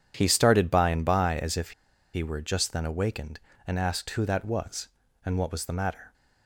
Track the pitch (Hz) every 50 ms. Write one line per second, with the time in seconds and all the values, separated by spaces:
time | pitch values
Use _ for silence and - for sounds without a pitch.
0 | _ _ - - 101 92 - - - 120 113 104 92 85 - 90 87 85 82 80
1 | 82 87 92 98 92 87 80 76 - 82 - 87 82 - - _ _ _ _ _
2 | _ _ - 92 82 78 80 76 76 - 95 92 - - - 90 80 80 80 85
3 | 98 110 - - 76 76 78 - _ _ - _ _ - 92 90 92 90 87 -
4 | - - - 113 110 98 98 95 - 104 117 104 - - - - - _ _ _
5 | _ _ _ _ _ 95 92 90 92 80 92 87 - - 87 90 95 95 - -
6 | - - _ _ _ _ _ _ _